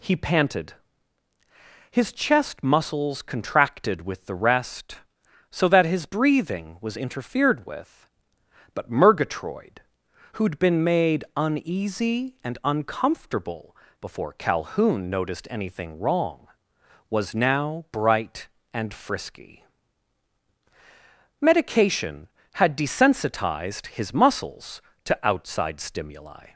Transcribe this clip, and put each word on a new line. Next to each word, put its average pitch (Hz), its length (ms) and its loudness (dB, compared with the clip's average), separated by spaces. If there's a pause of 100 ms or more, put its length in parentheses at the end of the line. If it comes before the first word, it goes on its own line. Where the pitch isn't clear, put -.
He 190 120 2
panted. 139 580 0 (1160)
His 240 200 0
chest - 520 0
muscles 147 580 0
contracted 110 840 0
with 92 220 -8
the 98 80 -8
rest, 120 640 0 (560)
so - 160 0
that 180 180 8
his 165 220 -4
breathing 180 760 0
was 110 160 -6
interfered 135 720 -2
with. - 420 -16 (680)
But - 160 -8
Murgatroyd, 131 920 2 (520)
who'd 196 260 -2
been 170 240 4
made 165 420 2 (100)
uneasy 196 1000 -4 (100)
and 123 180 -6
uncomfortable 143 1120 -2 (240)
before 87 360 -8
Calhoun 95 760 0
noticed 92 400 -4
anything 92 500 -8
wrong, 104 480 -4 (600)
was 107 240 -2
now 143 580 -2
bright 110 580 0 (260)
and 110 180 -4
frisky. - 720 -10 (1800)
Medication 208 840 2 (280)
had 151 220 2
desensitized 104 1120 0
his - 260 -6
muscles - 680 0 (220)
to - 180 0
outside 87 580 -2
stimuli. 76 640 -10 (100)